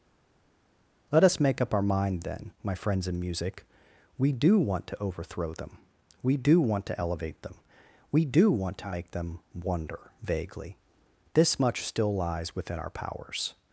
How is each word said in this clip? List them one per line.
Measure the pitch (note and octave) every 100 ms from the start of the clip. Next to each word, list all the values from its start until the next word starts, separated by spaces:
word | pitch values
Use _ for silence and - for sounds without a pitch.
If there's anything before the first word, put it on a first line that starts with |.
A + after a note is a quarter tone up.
| _ _ _ _ _ _ _ _ _ _ _
Let | D3+
us | F3+ -
make | C#3+ C3
up | B2
our | G#2
mind | G2+ G2 G2 F2+
then, | E2+ E2 G2+ _
my | G#2
friends | F#2 G#2+ F#2+ F2+
in | F2
music: | F2+ E2+ F2+ - _ _ _ _ _ -
we | C#3
do | B2+ D3 G#3+
want | A#2 F#2 -
to | -
overthrow | G2+ F2 D#2+ - D#2+
them, | D#2+ D#2 - _ _ _ _
we | B2 C#3
do | C3+ F3
want | B2 G2+
to | - -
elevate | F2 E2+ D#2+ -
them, | - - _ - - _ _
we | D3+ D#3
do | C#3 G#3+
want | A#2 F#2 F#2+
to | G2+
make | F2+ -
them | F2 E2+ E2+ _
wonder | F2 F2 F2 D2+ D#2+ - _
vaguely. | G2+ D#2+ E2+ - D#2+ - _ _ _ _ _
This | - E3 -
much | B2+ -
still | - - G#2
lies | G2+ E2+ E2+ E2
within | - - E2+
our | E2
powers. | - - - - - - - _